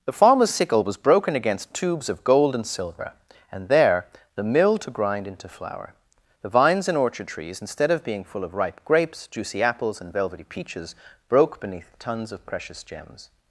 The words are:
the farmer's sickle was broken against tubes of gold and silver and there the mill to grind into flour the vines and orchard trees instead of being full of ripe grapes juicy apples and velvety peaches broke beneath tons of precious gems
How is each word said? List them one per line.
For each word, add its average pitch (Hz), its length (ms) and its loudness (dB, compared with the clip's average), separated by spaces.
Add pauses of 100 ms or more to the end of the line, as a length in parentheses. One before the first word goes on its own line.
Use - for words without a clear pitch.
the - 100 -8
farmer's 240 320 6
sickle 113 340 2
was 98 140 -4
broken - 380 4
against 110 400 -4
tubes 170 340 -4
of 92 140 -6
gold 139 320 4
and 113 100 -4
silver - 480 -8 (380)
and 95 180 -12
there 120 380 4 (280)
the 101 80 -4
mill 175 360 2
to - 100 -10
grind 101 380 -4
into 95 200 -14
flour - 460 -12 (480)
the 104 80 -10
vines 160 380 4
and 175 100 0
orchard 117 300 -2
trees 85 340 -10
instead 147 300 -2
of 165 120 -2
being 101 200 -6
full 98 200 -10
of 87 120 -10
ripe 95 280 -4
grapes 160 440 0
juicy 101 340 -6
apples 117 400 -2
and 87 100 -12
velvety 90 340 -4
peaches - 500 -12 (340)
broke 151 300 4
beneath 92 400 -12
tons 113 320 -6
of 98 160 -14
precious - 360 -10
gems - 460 -18 (220)